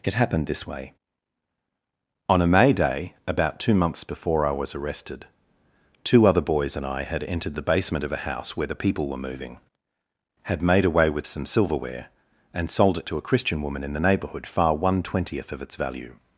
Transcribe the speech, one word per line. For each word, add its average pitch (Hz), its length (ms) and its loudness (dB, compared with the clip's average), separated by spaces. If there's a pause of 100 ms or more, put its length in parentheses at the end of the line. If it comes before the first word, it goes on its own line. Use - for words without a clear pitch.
It 98 100 0
happened 101 340 0
this 71 180 -2
way. 69 280 -12 (1300)
On 92 140 4
a 87 60 4
May 101 260 6
day, 78 400 -2 (140)
about 82 320 -2
two 113 160 2
months 87 280 0
before 78 440 -2
I 71 40 0
was 71 220 -6
arrested, 71 540 -8 (760)
two 117 220 8
other 87 160 6
boys 71 340 -2
and 69 100 -6
I 67 180 -4
had 78 220 -6
entered 85 280 -6
the 73 80 -6
basement 82 420 0
of 71 80 -6
a 69 140 -6
house 64 320 -6
where 78 100 -4
the 76 80 -8
people 92 320 -2
were 65 200 -8
moving, 65 320 -12 (840)
had 82 180 -2
made 90 240 4
away 80 260 4
with 73 160 -6
some 69 200 -6
silverware, 64 640 -2 (440)
and 85 180 -4
sold 98 260 4
it - 100 -8
to 82 100 -4
a 73 60 -4
Christian 90 380 0
woman 71 220 -6
in 71 100 -6
the 76 60 -4
neighborhood 90 480 0
far 82 260 2
one 92 300 0
twentieth 80 480 -4
of 69 100 -10
its - 140 -10
value. 65 440 -8 (180)